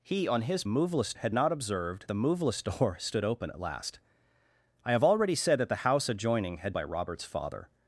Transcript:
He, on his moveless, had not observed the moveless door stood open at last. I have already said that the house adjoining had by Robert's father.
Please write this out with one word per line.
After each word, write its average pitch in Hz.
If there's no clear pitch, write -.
He, 190
on 117
his 135
moveless, 143
had 110
not 139
observed 101
the 107
moveless 143
door 98
stood -
open 104
at 78
last. 80
I 123
have 120
already 196
said 147
that 120
the 107
house 135
adjoining 104
had 95
by 85
Robert's 85
father. 71